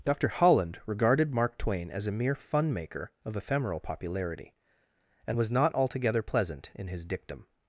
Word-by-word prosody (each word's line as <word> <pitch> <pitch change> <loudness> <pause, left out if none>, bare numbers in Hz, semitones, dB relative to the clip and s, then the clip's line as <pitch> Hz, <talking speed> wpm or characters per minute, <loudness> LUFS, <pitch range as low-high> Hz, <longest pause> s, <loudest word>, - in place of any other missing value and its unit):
Doctor 145 0 +2
Holland 130 - +5
regarded 120 +8 +4
Mark 120 -1 0
Twain 90 -5 -3
as 100 +2 -3
a - - 0
mere 120 +6 0
fun 150 +1 0
maker 80 -8 -7
of 110 -1 -6
ephemeral 130 - -1
popularity, 85 0 -6 0.7
and 110 - -1
was 115 -1 +1
not 140 +6 +4
altogether 125 -3 +2
pleasant 85 - -2
in 100 - -9
his 90 -2 -7
dictum. 85 - -8
115 Hz, 165 wpm, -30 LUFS, 95-135 Hz, 0.7 s, Holland